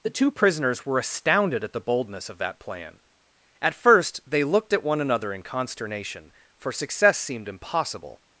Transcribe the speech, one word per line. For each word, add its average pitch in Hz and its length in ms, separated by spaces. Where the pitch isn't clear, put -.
The 220 60
two 269 220
prisoners 151 540
were 135 120
astounded 156 640
at 107 100
the 113 80
boldness 107 480
of 92 100
that 92 200
plan: 87 420
at 156 140
first - 500
they 147 180
looked 196 300
at 190 100
one 151 160
another 117 320
in 95 120
consternation, 107 920
for - 140
success 175 460
seemed 113 300
impossible. 95 760